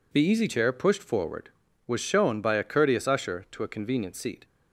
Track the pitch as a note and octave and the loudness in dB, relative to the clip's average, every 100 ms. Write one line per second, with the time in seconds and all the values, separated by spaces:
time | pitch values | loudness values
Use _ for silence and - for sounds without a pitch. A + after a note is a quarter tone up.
0 | _ D3 D#3 A3 G#3+ A#2 A#2 B2+ F#3 G3+ | _ 0 2 2 0 0 0 2 0 0
1 | - A2 D#2 D2+ - _ _ _ - A#2+ | -2 -2 -2 -8 -14 _ _ _ -6 -4
2 | - G3 F#3 G#2+ A2 G#2+ G2+ D3 D3 A#2 | 2 2 2 2 0 0 0 2 4 2
3 | C3+ C3+ - F2 - - A2 A2 G#2 C3 | 2 -2 -2 -8 -10 -10 -8 -6 -4 -2
4 | F#2+ - B2 - _ _ _ | -4 -8 -10 -10 _ _ _